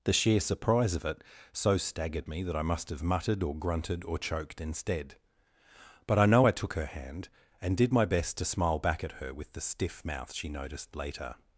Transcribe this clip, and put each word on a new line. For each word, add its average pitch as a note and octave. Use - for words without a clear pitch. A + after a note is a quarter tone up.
The F#2+
sheer A2
surprise G#2+
of E2
it D#2
so G2
staggered D#2+
me D#2+
that E2+
I D#2
must E2
have D2+
muttered F#2
or D2
grunted E2+
or D#2+
choked D#2+
instead. D#2
But G#2+
I G#2
know A#2+
I A#2
took -
her D#2+
hand D2
and F#2
did A#2+
my A#2+
best F2
to F2
smile E2
back D#2+
at F2+
her C2
with D2
the E2
stiff -
mouth C2+
she -
noticed C#2+
later. C#2+